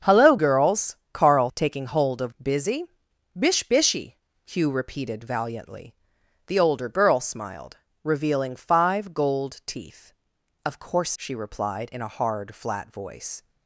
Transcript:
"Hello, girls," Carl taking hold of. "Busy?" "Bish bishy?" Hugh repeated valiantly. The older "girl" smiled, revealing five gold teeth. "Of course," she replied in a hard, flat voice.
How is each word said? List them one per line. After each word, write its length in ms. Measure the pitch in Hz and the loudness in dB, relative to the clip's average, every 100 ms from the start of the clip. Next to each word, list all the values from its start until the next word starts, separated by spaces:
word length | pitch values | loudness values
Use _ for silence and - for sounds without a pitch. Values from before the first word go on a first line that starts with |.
"Hello, 300 | - 202 294 | 6 8 8
girls," 600 | 240 151 135 151 208 - - _ | 6 4 4 4 2 -6 -12 _
Carl 380 | - 151 143 123 | 4 6 6 2
taking 320 | - 151 139 127 | -2 -4 -4 -4
hold 340 | 156 139 123 | 0 0 0
of. 160 | 123 - | -8 -6
"Busy?" 440 | 135 143 147 269 349 _ _ _ _ 180 | -2 -2 -2 -4 -8 _ _ _ _ -2
"Bish 280 | 262 - | 0 0
bishy?" 500 | - 254 311 147 90 _ _ _ _ | 2 2 2 -2 -10 _ _ _ _
Hugh 240 | 180 151 | -2 0
repeated 540 | 131 127 143 123 107 | 0 -6 -8 -8 -8
valiantly. 720 | 117 120 117 113 - 95 - _ _ _ _ _ - | -6 -6 -6 -10 -14 -18 -18 _ _ _ _ _ -4
The 140 | 190 | 2
older 280 | 170 131 123 | 2 2 -4
"girl" 320 | 185 202 127 | 2 4 2
smiled, 580 | - 113 101 90 - - _ _ | -2 -8 -10 -12 -16 -20 _ _
revealing 520 | 151 147 151 139 131 127 | -4 -2 0 0 -2 -8
five 560 | - 170 175 202 202 | 0 2 2 0 -6
gold 480 | 156 143 139 135 - - | -2 0 0 -6 -10 -14
teeth. 480 | 127 - - - _ _ _ _ _ | -14 -16 -20 -20 _ _ _ _ _
"Of 140 | 147 - | -10 -10
course," 400 | - 175 170 | -4 -2 -2
she 200 | - - | -8 -8
replied 540 | 120 104 - 104 98 117 | -8 -8 -4 -4 -4 -8
in 100 | 123 | -10
a 60 | 110 | -10
hard, 480 | - 117 107 101 | -4 -2 -2 -8
flat 360 | - 117 101 95 | -10 -6 -6 -8
voice. 520 | - 95 - - - _ _ | -12 -12 -12 -14 -14 _ _